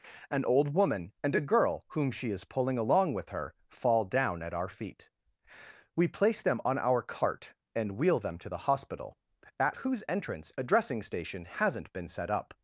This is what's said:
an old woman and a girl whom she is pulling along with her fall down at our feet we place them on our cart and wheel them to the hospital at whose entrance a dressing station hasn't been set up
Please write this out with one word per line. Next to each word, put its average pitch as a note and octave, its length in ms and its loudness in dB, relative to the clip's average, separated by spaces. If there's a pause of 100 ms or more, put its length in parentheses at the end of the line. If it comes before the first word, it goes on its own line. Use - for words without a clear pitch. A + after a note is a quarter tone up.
(280)
an C#3 160 0
old C#3+ 280 4
woman A#2 400 0 (100)
and C#3+ 120 0
a D#3+ 60 2
girl C#3 480 2
whom C#3+ 220 0
she A#2 200 -4
is F#2+ 120 -4
pulling B2+ 340 0
along C#3+ 360 2
with F#2 160 -4
her D#2 240 -6 (140)
fall A2+ 380 2
down F#2+ 360 0
at E2 120 -6
our F2 140 -2
feet - 420 -10 (880)
we E3+ 120 4
place G#3+ 340 2
them C3 240 0
on C3 120 2
our B2 240 2
cart - 520 -4 (220)
and G#2 220 -2
wheel D3+ 220 4
them F2+ 200 -4
to - 100 -10
the F2 100 -4
hospital E2+ 580 -2 (420)
at - 180 2
whose B3+ 320 -4
entrance G#2+ 480 -4
a C3 80 -4
dressing C3 380 2
station F2 420 -6
hasn't G#2 480 -2
been F2 160 -6
set F2 220 -6
up - 240 -2 (100)